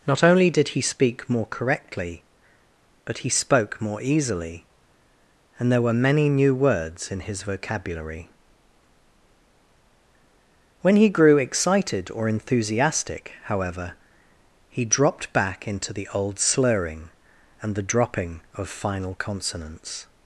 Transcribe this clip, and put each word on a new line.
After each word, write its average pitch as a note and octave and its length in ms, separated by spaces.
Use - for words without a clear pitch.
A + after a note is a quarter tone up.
Not C#3 160
only F3+ 260
did D3 200
he C3+ 120
speak - 480
more A#2 160
correctly, G2 760
but - 140
he C3 100
spoke - 500
more G#2 220
easily, G#2+ 680
and B2 120
there B2 100
were A#2 120
many C#3 340
new C#3 280
words F#2 560
in F#2+ 80
his F#2+ 240
vocabulary. E2+ 840
When F#3+ 140
he G#3+ 140
grew D#3 280
excited C#3 720
or A2+ 180
enthusiastic, A2 1040
however, F2+ 500
he B2 160
dropped - 480
back F#2+ 340
into G2+ 260
the G2+ 220
old G2+ 240
slurring E2+ 720
and G#2+ 140
the G#2 80
dropping G2 580
of F#2+ 140
final F#2+ 440
consonants. F2 960